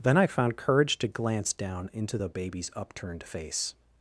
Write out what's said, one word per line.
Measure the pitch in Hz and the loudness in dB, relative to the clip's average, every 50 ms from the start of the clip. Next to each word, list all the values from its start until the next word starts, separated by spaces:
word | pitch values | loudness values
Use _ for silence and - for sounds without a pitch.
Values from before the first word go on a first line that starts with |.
| 117 | 4
Then | 127 139 | 6 6
I | 180 196 | 6 6
found | - - - 123 120 113 | 4 4 2 2 2 0
courage | - - - 131 139 151 143 - _ | 0 0 4 6 6 4 4 2 _
to | - | -2
glance | 107 - - 113 113 110 107 101 - - | -4 -2 -2 -2 0 0 0 -2 -4 -4
down | - 101 95 92 90 92 95 - | -4 -4 -6 -4 -6 -6 -6 -6
into | 110 107 104 - | -6 -4 -4 -2
the | 107 98 92 | -4 -4 -4
baby's | - 92 92 92 90 90 87 - - | -4 -6 -6 -6 -6 -8 -10 -8 -8
upturned | - 98 _ - - - 90 85 82 - | -10 -12 _ -12 -10 -10 -8 -10 -10 -12
face. | - - 87 78 - - - - - - _ _ _ _ _ | -10 -10 -10 -8 -6 -6 -6 -6 -6 -10 _ _ _ _ _